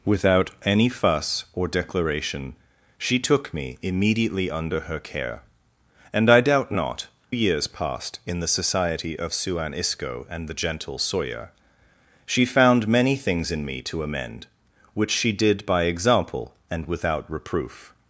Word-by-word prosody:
Without 95 -2 +4 0.2
any 105 +4 +5
fuss 125 - 0
or 90 0 -2
declaration, 80 -6 -3 0.4
she 125 0 +1
took 140 +2 +1
me 65 -6 -7
immediately 95 0 +1
under 80 -1 -3
her - - -6
care; - - -7 0.7
and 110 +2 +2
I 120 0 +10
doubt 140 -1 +3
not - - -3 0.2
years 110 -11 +1
passed - - -6
in 90 - -5
the 85 - -4
society 85 -3 0
of - - -5
Suan 80 -5 -3
Isco - - -3
and 85 -1 -8
the 80 - -9
gentle 80 -2 -4
Sawyer, - - -2 0.7
she 125 0 +3
found 125 -2 +6
many 125 +4 +4
things 85 -12 -2
in 75 -3 -3
me 65 -2 -7
to 80 -2 -5
amend, 70 -4 -7 0.5
which 105 +1 0
she 110 +1 +3
did 105 0 +2
by 85 -2 +2
example 85 +3 +1 0.2
and 80 -3 -5
without 85 0 -3
reproof. - - -7
90 Hz, 145 wpm, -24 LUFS, 80-115 Hz, 0.7 s, I